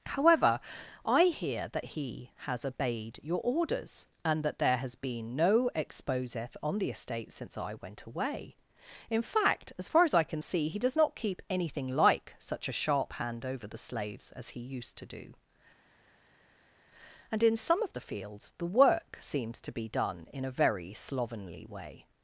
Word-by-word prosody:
"However, 325 Hz, +4 st, +5 dB, 0.5 s
I 345 Hz, -, +6 dB
hear 355 Hz, -3 st, -2 dB
that -, -, -5 dB
he 130 Hz, -4 st, -8 dB
has 125 Hz, -2 st, -4 dB
obeyed 120 Hz, -4 st, -4 dB
your 170 Hz, +4 st, -2 dB
orders, 320 Hz, +8 st, 0 dB, 0.2 s
and 155 Hz, -1 st, +1 dB
that 150 Hz, -, -3 dB
there 125 Hz, -, +3 dB
has 125 Hz, -1 st, -4 dB
been 120 Hz, -2 st, -7 dB
no 210 Hz, -, +4 dB
exposeth 125 Hz, -5 st, -1 dB
on 150 Hz, +8 st, -1 dB
the 195 Hz, -, -1 dB
estate 115 Hz, -2 st, -3 dB
since -, -, -2 dB
I -, -, -6 dB
went -, -, -12 dB
away. -, -, -6 dB, 0.5 s
In 225 Hz, 0 st, +2 dB
fact, 420 Hz, -, +1 dB
as -, -, +1 dB
far 335 Hz, +2 st, +6 dB
as 335 Hz, -, +2 dB
I 170 Hz, -, +6 dB
can 155 Hz, -1 st, -6 dB
see, 155 Hz, -1 st, +5 dB
he 205 Hz, -, -6 dB
does 255 Hz, +5 st, +1 dB
not 310 Hz, -1 st, +3 dB
keep 205 Hz, -5 st, -4 dB
anything 160 Hz, -7 st, -3 dB
like 130 Hz, -, +3 dB
such -, -, -2 dB
a -, -, -1 dB
sharp 140 Hz, -3 st, 0 dB
hand 120 Hz, 0 st, -6 dB
over 130 Hz, -4 st, -6 dB
the 110 Hz, +2 st, -11 dB
slaves 105 Hz, -4 st, -1 dB
as 125 Hz, -, -1 dB
he 125 Hz, -, -10 dB
used 125 Hz, -1 st, -4 dB
to -, -, -8 dB
do; -, -, -14 dB, 2.0 s
and 220 Hz, +1 st, -1 dB
in 225 Hz, 0 st, +6 dB
some 335 Hz, -, +8 dB
of 435 Hz, -, -3 dB
the -, -, -8 dB
fields 105 Hz, +1 st, -8 dB
the 170 Hz, -, -4 dB
work 255 Hz, +9 st, +4 dB
seems 115 Hz, -5 st, +1 dB
to -, -, -6 dB
be 115 Hz, -1 st, -6 dB
done 90 Hz, -6 st, -3 dB
in 135 Hz, -, -6 dB
a 130 Hz, -, -4 dB
very 95 Hz, -7 st, 0 dB
slovenly 115 Hz, -, -2 dB
way. -, -, -13 dB
135 Hz, 180 wpm, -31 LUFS, -, 2.0 s, some